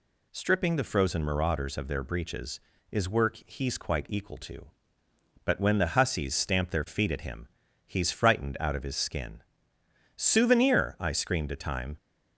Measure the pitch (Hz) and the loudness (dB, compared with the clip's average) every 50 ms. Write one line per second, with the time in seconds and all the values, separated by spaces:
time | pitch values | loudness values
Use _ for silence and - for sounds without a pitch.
0 | _ _ _ _ _ _ - - - - - 185 - 170 170 151 117 - - 104 | _ _ _ _ _ _ -16 -8 0 0 0 2 2 0 0 0 -2 2 4 4
1 | 95 90 - 82 76 76 73 73 78 82 80 69 69 69 - 76 69 69 71 69 | 4 4 2 0 0 0 0 2 2 0 0 -2 -2 -4 -4 -6 -4 -2 -4 -4
2 | 64 67 87 90 80 - - 62 60 - - - _ _ _ _ _ _ - 107 | -2 -2 -4 -4 -4 -4 -6 -8 -8 -8 -12 -14 _ _ _ _ _ _ -2 -2
3 | 90 92 104 113 113 107 - - - _ - - 135 127 - - - - 82 76 | -2 2 2 2 2 2 0 -6 -20 _ -6 -4 -4 -2 -2 -4 -2 -2 -2 -2
4 | 69 - 104 101 95 - - - - - - - - 76 _ _ _ _ _ _ | 0 -2 -6 -6 -4 -6 -12 -12 -12 -12 -12 -14 -14 -18 _ _ _ _ _ _
5 | _ _ _ _ _ _ _ - _ - 85 - 98 101 107 104 90 80 - 123 | _ _ _ _ _ _ _ -8 _ -2 0 2 2 2 4 4 2 4 4 2
6 | 131 - - 87 71 67 - - - - 95 92 92 85 - 78 76 - - - | 2 2 0 -4 -4 -2 -2 -4 0 0 2 0 0 0 -2 -2 -2 -2 -2 -2
7 | 110 90 76 67 - - 57 55 - - _ _ _ _ _ _ _ _ - 95 | 0 0 -2 -4 -6 -10 -10 -10 -14 -18 _ _ _ _ _ _ _ _ -2 -2
8 | 85 - - - - 113 110 - - 69 67 - 80 76 69 69 67 69 65 - | 0 0 -2 4 4 4 4 4 -2 -6 -4 -2 -2 -2 -2 -2 -4 -6 -6 -6
9 | - - - 73 62 55 55 - _ _ _ _ _ _ _ _ _ _ _ _ | -6 -4 -6 -8 -8 -8 -12 -16 _ _ _ _ _ _ _ _ _ _ _ _
10 | _ _ _ - - - - 220 240 233 247 233 254 277 262 - 62 60 - _ | _ _ _ -2 -2 2 4 4 6 6 6 6 6 4 4 2 2 -2 -6 _
11 | 92 80 76 - - - 95 82 76 71 71 - - 80 69 64 62 69 73 - | -4 -2 -2 -2 -2 -2 -2 -2 0 -2 -6 -6 -4 -4 -4 -4 -6 -8 -10 -12
12 | _ _ _ _ _ _ _ | _ _ _ _ _ _ _